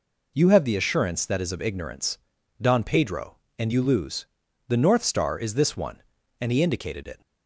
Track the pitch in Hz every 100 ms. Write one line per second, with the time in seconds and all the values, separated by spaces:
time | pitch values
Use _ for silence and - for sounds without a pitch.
0 | _ _ _ 139 180 202 131 98 - 170
1 | 95 85 - 98 90 87 98 95 76 67
2 | - - _ _ _ _ 120 123 104 160
3 | 113 80 - _ _ - 113 123 127 117
4 | 69 - - _ _ _ - 120 151 233
5 | - - 76 78 113 110 147 - 69 -
6 | _ _ _ _ 120 123 175 131 85 71
7 | 71 - _ _